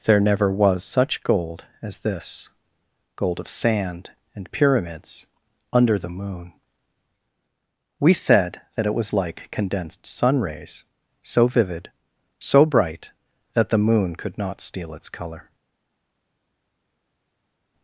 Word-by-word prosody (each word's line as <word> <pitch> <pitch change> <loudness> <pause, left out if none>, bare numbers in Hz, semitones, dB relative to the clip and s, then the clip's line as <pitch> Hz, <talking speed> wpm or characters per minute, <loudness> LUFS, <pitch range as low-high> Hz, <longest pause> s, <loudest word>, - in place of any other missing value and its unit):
There 110 -2 +5
never 100 -1 +2
was 95 -2 +2
such 130 +8 +2
gold 85 -3 -2 0.2
as - - -4
this - - -2 0.7
gold 90 -1 -2
of - - -7
sand 95 -6 0 0.2
and 95 -3 -12
pyramids, 120 - -1 0.5
under 120 -4 +4
the 90 - -9
moon! 90 -2 -10 1.5
We 165 +6 +6
said 90 - +4 0.2
that 110 - -1
it 105 - 0
was 110 -2 0
like 95 -5 -4
condensed 95 -5 -5
sun 130 +3 +3
rays, 75 - -7 0.4
so 120 0 +3
vivid, 100 -9 -1 0.5
so 140 +2 +6
bright, 110 - 0 0.4
that 115 -1 +1
the 110 - +2
moon 105 -5 +2
could - - -9
not - - -6
steal 85 -4 -4
its 75 - -7
colour. 80 -2 -12
100 Hz, 120 wpm, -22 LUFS, 90-115 Hz, 1.5 s, We